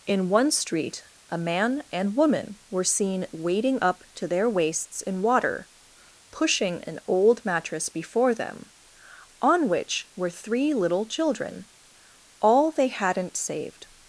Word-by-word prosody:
In 190 Hz, -2 st, 0 dB
one 230 Hz, +9 st, +4 dB
street 170 Hz, -, -1 dB, 0.2 s
a 170 Hz, -, -4 dB
man 195 Hz, -, 0 dB
and 195 Hz, +4 st, -2 dB
woman 275 Hz, -9 st, +2 dB
were 185 Hz, -1 st, -1 dB
seen 190 Hz, -1 st, +1 dB
wading 210 Hz, +11 st, 0 dB
up 180 Hz, 0 st, +1 dB
to 180 Hz, -, -6 dB
their 185 Hz, +7 st, +1 dB
waists 165 Hz, -6 st, -1 dB
in 190 Hz, 0 st, -5 dB
water, 255 Hz, -, +1 dB, 0.6 s
pushing 220 Hz, -, +1 dB
an 155 Hz, -1 st, -10 dB
old 230 Hz, +5 st, +4 dB
mattress 165 Hz, -3 st, -2 dB
before 230 Hz, +10 st, +1 dB
them, -, -, -9 dB, 0.7 s
on 330 Hz, -1 st, +4 dB
which -, -, -2 dB
were 180 Hz, -2 st, -3 dB
three 240 Hz, -, -1 dB
little 185 Hz, -1 st, 0 dB
children, 295 Hz, +6 st, -3 dB, 0.8 s
all 270 Hz, +9 st, +6 dB
they 280 Hz, -4 st, +2 dB
hadn't 185 Hz, -6 st, -2 dB
saved. -, -, -6 dB
205 Hz, 135 wpm, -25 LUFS, 180-255 Hz, 0.8 s, all